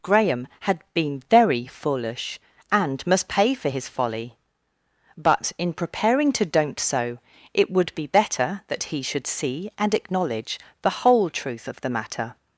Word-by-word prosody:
Graham 180 - +3
had 195 -5 -1
been 145 -5 -1
very 220 - +6
foolish, 125 -4 -4 0.3
and 180 -11 +1
must 185 +1 +3
pay 205 +6 +3
for 205 - -3
his 135 -2 -3
folly. 115 -1 -4 0.8
But - - +2
in 175 0 -1
preparing 230 - +2
to 230 -4 +2
don't 155 -5 0
so, 120 0 0 0.3
it 200 - +3
would 185 -2 +1
be 155 - -5
better 195 -1 +2
that - - -3
he 150 -4 -5
should 135 0 -3
see 150 +8 -3
and 210 +1 +1
acknowledge 180 - -2 0.2
the - - +3
whole 240 -8 +4
truth 125 -6 -6
of - - -9
the 130 - -3
matter. 115 0 -5
160 Hz, 155 wpm, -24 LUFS, 125-200 Hz, 0.8 s, very